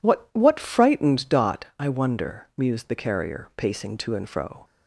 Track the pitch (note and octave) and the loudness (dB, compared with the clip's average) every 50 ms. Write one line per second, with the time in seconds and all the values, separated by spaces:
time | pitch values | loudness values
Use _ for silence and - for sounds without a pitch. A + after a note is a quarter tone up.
0 | - G#3+ - - - _ _ A3 A3+ D4+ D#4 - - - - - A#3 C#4 D4 - | 4 2 2 2 -2 _ _ 4 4 4 4 4 -8 -2 4 4 6 6 4 4
1 | - D3 C#3 B2+ - - D#3 C3+ A2+ G2+ - - - - _ - C#3+ C#3+ B2+ C3 | 2 2 2 2 0 2 2 2 2 2 -2 -4 -10 -20 _ -6 -4 -4 -2 0
2 | C3+ B2+ A#2+ G#2 E2 C2+ - - - _ _ - C3+ B2+ A#2 A2+ - - A#2 - | 0 0 0 -2 -4 -6 -8 -12 -18 _ _ -2 -2 0 -2 -4 -4 -8 -8 -6
3 | - A#2 G2+ F#2 E2 E2+ C#2+ - - - _ - - G2+ G2+ - - G#2 A2 G#2+ | -4 -4 -2 -2 -4 -4 -6 -10 -12 -14 _ -4 -4 -2 -2 -4 -8 -10 -10 -8
4 | - A2+ A2+ G2 G2 - - - C#2 - - - - _ _ _ _ | -6 -4 -4 -4 -6 -6 -6 -6 -6 -6 -10 -18 -20 _ _ _ _